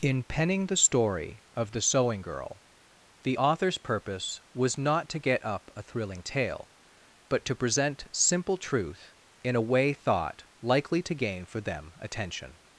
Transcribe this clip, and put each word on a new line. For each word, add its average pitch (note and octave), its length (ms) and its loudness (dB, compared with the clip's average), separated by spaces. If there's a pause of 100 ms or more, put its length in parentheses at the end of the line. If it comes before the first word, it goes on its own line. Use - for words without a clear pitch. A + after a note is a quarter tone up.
In C3 220 2
penning F#3 420 0
the F#3 120 -2
story G#2+ 640 2 (100)
of A2+ 200 -4
"The A#2 80 -2
Sewing A#2+ 420 2
girl," C#2 400 -10 (580)
the C3 160 0
author's D#3 420 2
purpose - 640 -4 (140)
was B2 240 2
not D3+ 320 0
to D#3+ 100 -6
get C3 240 2
up G#2 320 -4
a A2 60 -10
thrilling F#2+ 400 -6
tale, A2 500 -4 (560)
but - 160 0
to C3+ 100 -2
present C#3 560 0
simple F3+ 460 2
truth - 560 -4 (320)
in B2 140 0
a A2+ 40 4
way B2+ 300 4
thought F#2 540 0 (160)
likely C#3+ 400 2
to F3 120 -6
gain G2+ 300 -4
for A2 160 -6
them D#2+ 400 -8
attention. F2 540 -8 (240)